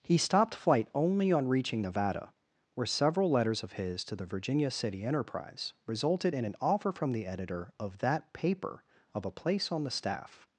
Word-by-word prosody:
He 170 - +5
stopped 205 +7 +5
flight 145 - +4
only 185 +6 +4
on 145 -6 +4
reaching 130 -3 +1
Nevada, 100 -2 -2 0.4
where 125 -2 -3
several 160 - +3
letters 115 -6 +3
of - - -10
his 90 -2 -4
to - - -7
The 95 - -8
Virginia 130 +10 0
City 105 -5 -3
Enterprise 145 +6 -3
resulted 165 - +1
in 125 -4 -1
an 105 -2 -4
offer 200 0 +2
from 155 -6 -2
the 110 -3 -3
editor 95 -1 -7
of 100 -3 -8
that 155 +4 0
paper 185 +3 -2 0.3
of - - -5
a - - -3
place 185 +4 -1
on 160 -3 -1
the 130 - -4
staff. - - -5
130 Hz, 185 wpm, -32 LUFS, 105-170 Hz, 0.4 s, He